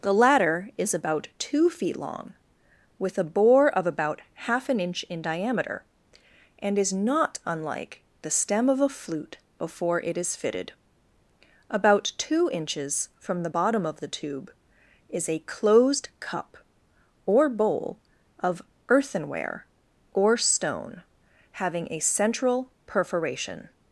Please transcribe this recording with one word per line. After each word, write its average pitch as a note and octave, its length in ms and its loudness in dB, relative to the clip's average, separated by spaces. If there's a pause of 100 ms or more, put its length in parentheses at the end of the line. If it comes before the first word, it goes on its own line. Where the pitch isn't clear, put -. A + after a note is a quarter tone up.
The G3 140 0
latter G#3 600 4
is - 180 -2
about D#3+ 320 -2 (100)
two D#4+ 320 2
feet - 260 -4
long, - 380 -10 (640)
with F#3 220 -2
a F#3+ 40 0
bore A#3 480 6
of F3+ 140 0
about D3+ 360 -2 (120)
half - 340 -2
an B3+ 120 0
inch F3+ 240 -4
in E3+ 180 -10
diameter, F3 640 -4 (720)
and G3+ 200 -2
is F#3+ 140 2
not A#3+ 540 0
unlike D#3 580 -8 (200)
the D#3 80 -6
stem A3+ 360 0
of C4+ 140 2
a C#4 80 2
flute - 480 -10 (220)
before E3+ 420 -4
it E3+ 160 -4
is F3 180 -4
fitted. F#2 380 -8 (960)
About G#3 480 4
two E4 340 0
inches D3 580 -4 (100)
from F3+ 240 -4
the E3+ 60 -4
bottom F3+ 380 0
of D#3 160 -6
the D3 80 -8
tube, C#3+ 420 -10 (580)
is - 200 -4
a D#3+ 120 -2
closed B3 720 4 (100)
cup - 380 -10 (680)
or C4 240 6
bowl G#3+ 500 -2 (420)
of F3+ 200 -2 (300)
earthenware - 760 0 (460)
or G#3 240 4
stone, D3 680 -2 (500)
having E3+ 380 -4
a D#3+ 80 -6
central B3 720 0 (140)
perforation. D#3+ 840 -4 (220)